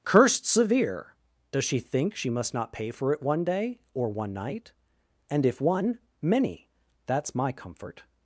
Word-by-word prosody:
Cursed 235 +5 +7
severe! 235 - +2 0.4
Does 135 - 0
she 130 - +1
think 135 - -1
she 130 - -3
must 120 -1 -2
not 115 -3 -4
pay 110 +1 -6
for 135 +3 0
it 150 - -6
one 150 +5 0
day, 210 +8 -2
or 125 -3 -1
one 105 -1 -5
night? 155 - -8 0.6
And 145 -1 +1
if 125 +1 +1
one, 190 - +1 0.2
many; 225 - +1 0.4
that's - - -2
my - - 0
comfort. - - -15
145 Hz, 165 wpm, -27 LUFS, -, 0.6 s, Cursed